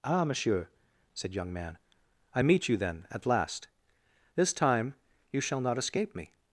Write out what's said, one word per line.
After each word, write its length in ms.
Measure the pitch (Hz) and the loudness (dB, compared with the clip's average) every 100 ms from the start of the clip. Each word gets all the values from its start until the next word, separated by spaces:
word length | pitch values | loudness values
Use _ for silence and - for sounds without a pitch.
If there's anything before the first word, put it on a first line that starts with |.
"Ah, 220 | 131 180 | 0 0
monsieur!" 420 | 160 127 117 95 82 _ _ _ _ | 2 0 2 2 -2 _ _ _ _
said 200 | - 101 | -10 -6
young 200 | 95 90 | -6 -6
man, 240 | 90 85 82 _ _ _ _ _ | -6 -8 -12 _ _ _ _ _
"I 80 | 127 | 2
meet 280 | 135 185 - | 4 4 4
you, 80 | 107 | 0
then, 300 | 92 82 90 | 0 -4 -10
at 160 | - 123 | -6 0
last! 420 | 117 82 - - _ _ _ _ _ _ - | 2 0 -6 -14 _ _ _ _ _ _ 0
This 160 | 180 | 0
time 420 | - 147 117 120 - _ _ _ | 2 2 2 0 -8 _ _ _
you 100 | 139 | -4
shall 200 | - 139 | -2 -2
not 180 | 127 120 | 0 -2
escape 360 | - 175 214 | -2 -4 -4
me!" 160 | 90 80 _ _ | -8 -14 _ _